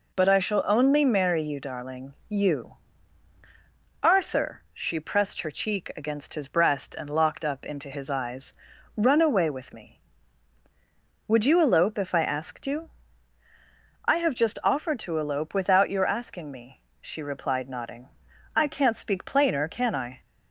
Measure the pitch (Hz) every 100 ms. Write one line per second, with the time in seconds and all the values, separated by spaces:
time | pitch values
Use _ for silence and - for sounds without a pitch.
0 | _ - 185 196 185 208 - 220 269 294
1 | 285 208 185 170 151 143 135 123 127 127
2 | 135 - - 208 196 143 113 - _ _
3 | _ _ _ _ - - _ _ _ _
4 | 311 381 - 151 - - _ - - 160
5 | - 202 202 - 156 - 214 202 - -
6 | 147 147 - 156 135 170 165 139 - -
7 | 147 151 156 - 156 135 - 147 143 143
8 | 135 135 123 131 - _ - - - -
9 | 220 294 320 214 165 131 127 113 107 _
10 | _ _ _ _ _ _ _ _ _ _
11 | _ _ - 226 226 339 294 170 196 214
12 | 185 175 - 147 - - 269 294 330 _
13 | _ _ _ _ _ - _ _ _ _
14 | - 339 339 247 226 - - 277 - 285
15 | - 160 147 143 156 196 185 190 - 196
16 | 190 214 240 - 151 131 120 143 _ _
17 | - - 147 139 151 131 131 127 117 113
18 | 131 _ _ - - - 294 - 262 220
19 | - 190 - 277 277 143 156 - 247 147
20 | 123 127 _ _ _